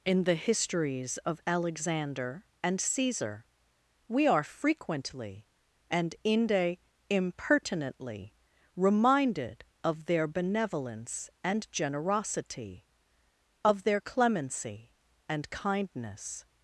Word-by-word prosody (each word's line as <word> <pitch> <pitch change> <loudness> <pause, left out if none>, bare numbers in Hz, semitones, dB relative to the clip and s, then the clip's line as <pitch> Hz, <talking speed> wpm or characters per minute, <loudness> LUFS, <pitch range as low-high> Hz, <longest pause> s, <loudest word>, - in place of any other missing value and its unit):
In 185 0 +4
the 180 0 +4
histories 160 - 0
of 170 -1 -4
Alexander 160 - -2 0.2
and 180 +1 +1
Caesar 210 - 0 0.6
we 275 +6 +3
are 155 - +6
frequently, 135 - -3 0.4
and 170 -1 0
inde 210 -5 +3 0.3
impertinently, 165 - 0 0.5
reminded 210 - +4 0.2
of 160 -1 -1
their 170 -3 +3
benevolence 155 - -3
and 205 +4 -1
generosity, 150 - -2 0.8
of 210 -3 +4
their 205 -2 +3
clemency 135 - -1 0.4
and 155 -2 -4
kindness. 180 - -4
170 Hz, 85 wpm, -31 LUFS, 135-205 Hz, 0.8 s, are